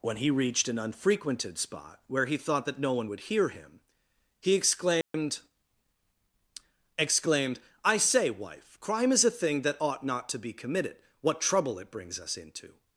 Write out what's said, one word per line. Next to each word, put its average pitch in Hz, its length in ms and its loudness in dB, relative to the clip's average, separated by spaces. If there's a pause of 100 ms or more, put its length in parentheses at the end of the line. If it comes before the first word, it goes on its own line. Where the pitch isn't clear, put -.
When 113 160 -2
he 139 140 2
reached 131 360 2
an 117 120 -2
unfrequented 117 800 -2
spot, 76 480 -8
where 131 180 0
he 143 100 0
thought 143 300 0
that 135 160 -6
no 135 140 0
one 113 160 -2
would 101 140 -8
hear 202 260 0
him, 80 320 -14 (600)
he 185 140 4
exclaimed 165 880 0 (1600)
exclaimed: 143 580 2 (260)
"I 214 140 6
say, 202 320 4
wife, 95 500 -12
crime 233 320 2
is 254 120 6
a 240 60 6
thing 147 320 0
that 143 180 0
ought 139 240 -2
not 127 260 -4
to 127 80 -6
be 110 140 -8
committed. 147 460 -4 (220)
What 151 200 0
trouble 135 380 0
it 95 120 -14
brings 90 280 -12
us 87 180 -8
into!" 80 420 -16 (180)